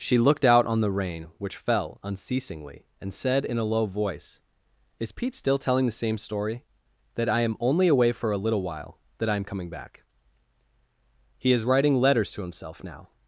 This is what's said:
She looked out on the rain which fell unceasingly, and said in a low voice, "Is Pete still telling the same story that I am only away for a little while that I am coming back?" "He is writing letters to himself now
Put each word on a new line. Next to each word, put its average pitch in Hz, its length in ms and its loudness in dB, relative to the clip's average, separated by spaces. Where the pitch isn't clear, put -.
She 127 140 2
looked 127 260 4
out 120 220 6
on 113 160 0
the 107 80 2
rain 90 380 -4
which - 240 -8
fell 101 420 -2
unceasingly, 95 840 -8
and 98 140 -8
said 131 320 -2
in 117 140 -2
a 110 120 -2
low 110 140 2
voice, 95 540 -6
"Is 113 120 -6
Pete - 260 -6
still 135 240 0
telling 131 280 2
the - 140 -4
same 110 160 -2
story 107 460 -6
that 117 140 0
I 117 120 2
am 113 180 0
only 170 300 2
away 123 240 4
for 113 180 -2
a 101 120 0
little 107 200 0
while 82 380 -8
that 113 120 -2
I 107 60 0
am 101 80 -2
coming 92 260 -6
back?" 76 360 -14
"He 127 140 2
is 117 140 4
writing 135 320 4
letters 127 380 4
to 101 80 -6
himself 85 380 -10
now 85 280 -14